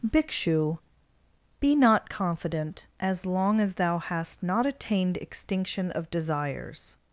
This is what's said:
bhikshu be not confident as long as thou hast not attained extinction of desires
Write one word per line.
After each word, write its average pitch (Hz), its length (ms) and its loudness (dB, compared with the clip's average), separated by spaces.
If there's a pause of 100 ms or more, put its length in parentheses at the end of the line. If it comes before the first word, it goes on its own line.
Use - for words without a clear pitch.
bhikshu 165 720 2 (800)
be 285 160 4
not 233 340 6
confident 165 800 -4 (140)
as 190 240 -2
long 190 340 2
as 196 160 0
thou 175 240 0
hast 165 420 -6
not 190 240 0
attained 190 520 0
extinction - 720 -4
of 165 180 -4
desires 147 880 -4 (160)